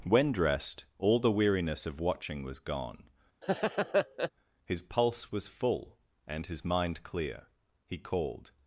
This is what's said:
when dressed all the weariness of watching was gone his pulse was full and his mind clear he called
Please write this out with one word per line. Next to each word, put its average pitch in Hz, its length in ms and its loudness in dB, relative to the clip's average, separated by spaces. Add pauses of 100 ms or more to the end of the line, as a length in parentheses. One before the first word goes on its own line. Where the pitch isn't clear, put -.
when 131 280 6
dressed 78 540 0 (120)
all 107 220 4
the 117 120 4
weariness 98 540 2
of 73 140 -6
watching 80 420 -2
was 67 180 -8
gone 65 440 -8 (1600)
his 87 160 -4
pulse - 500 0
was 104 160 -6
full - 500 -4 (280)
and 78 200 -6
his 82 200 -8
mind 87 360 0
clear 73 460 -6 (380)
he - 120 -10
called 78 540 -6 (160)